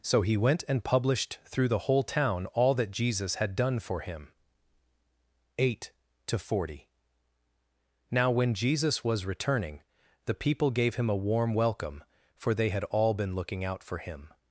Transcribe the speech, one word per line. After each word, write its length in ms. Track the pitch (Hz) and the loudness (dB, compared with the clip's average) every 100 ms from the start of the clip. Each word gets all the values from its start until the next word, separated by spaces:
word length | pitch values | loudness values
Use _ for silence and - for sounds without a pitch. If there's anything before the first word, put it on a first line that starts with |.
So 200 | - 120 | 4 2
he 160 | 101 107 | 4 4
went 260 | 117 165 - | 4 2 0
and 160 | 131 | -2
published 540 | - 131 127 127 - - | 2 2 2 -2 -4 -10
through 220 | - - 127 | -6 0 2
the 180 | 107 | 2
whole 180 | - 135 | 2 0
town 440 | 127 151 135 92 92 | 2 0 0 -2 -2
all 260 | - 127 | 2 2
that 180 | 127 107 | 2 -2
Jesus 440 | 98 120 101 98 | 0 0 0 -2
had 200 | - 104 | -2 -2
done 240 | 95 127 120 | 0 0 -2
for 200 | - 87 | -4 -6
him. 320 | - 80 73 _ _ _ _ _ _ _ _ _ _ _ _ - | -6 -10 -12 _ _ _ _ _ _ _ _ _ _ _ _ 0
Eight 320 | 131 113 - _ _ _ - | 0 0 -12 _ _ _ -4
to 120 | 107 | -4
forty 500 | - 107 80 73 _ _ _ _ _ _ _ _ _ _ _ _ _ | -2 -2 -2 -8 _ _ _ _ _ _ _ _ _ _ _ _ _
Now 220 | 123 127 | 2 4
when 220 | 123 123 | 4 2
Jesus 500 | 101 120 147 156 - | 2 0 0 0 -2
was 220 | 117 110 | -2 -2
returning, 580 | 92 92 - 131 82 73 _ _ _ _ | -2 -4 0 0 -2 -8 _ _ _ _
the 80 | - | -6
people 380 | 113 143 151 143 | -2 -2 0 0
gave 240 | 117 120 | 2 0
Him 140 | 117 117 | 0 0
a 60 | |
warm 380 | 101 98 113 117 | 0 0 0 2
welcome; 500 | 110 113 107 78 73 - _ _ | 2 0 0 -8 -8 -18 _ _
for 180 | _ - | _ -2
they 140 | 107 110 | 0 2
had 160 | 98 | 0
all 280 | - 107 110 | 0 2 2
been 220 | 104 98 | 2 -2
looking 280 | 92 87 92 | -2 -4 -4
out 200 | 95 92 | -4 -4
for 160 | - 87 | -6 -8
Him. 320 | - 76 76 _ _ | -6 -10 -14 _ _